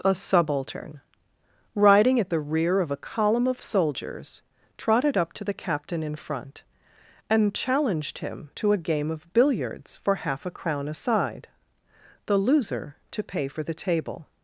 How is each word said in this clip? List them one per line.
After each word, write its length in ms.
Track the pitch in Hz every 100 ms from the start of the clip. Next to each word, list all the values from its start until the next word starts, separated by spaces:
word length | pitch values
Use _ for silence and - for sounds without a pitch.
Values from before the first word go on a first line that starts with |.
"A 120 | 190
subaltern 840 | 190 - 185 156 143 135 - - 143 _ _ _ _ _ _ _
riding 440 | 208 208 202 220 262
at 120 | 196
the 100 | 160
rear 400 | 147 160 165 190
of 100 | 156
a 60 | 143
column 500 | - - 208 233 247
of 160 | 254
soldiers 800 | - 202 160 139 - - 143 - _ _ _ -
trotted 400 | - 220 285 214
up 160 | -
to 100 | -
the 80 | 202
captain 500 | 196 - 147 - 170
in 140 | 156 151
front 480 | - 135 135 - _ _ _ _ - - _
and 260 | 220 208
challenged 680 | - - 269 285 160 147 -
him 300 | 131 104 143 -
to 160 | 208
a 60 | 208
game 320 | 160 151 151
of 220 | 160 _
billiards 640 | 233 285 214 120 139 - -
for 140 | - 190
half 300 | 170 135 180
a 40 |
crown 380 | - 175 147 143
a 60 |
side, 560 | 151 - 220 131 110 - _ _ _ _ _ - _ -
the 120 | 202
loser 580 | 233 302 226 117 147 - _
to 100 | -
pay 260 | - 180 135
for 140 | -
the 120 | 147
table. 520 | 156 - 165 143 110 151 _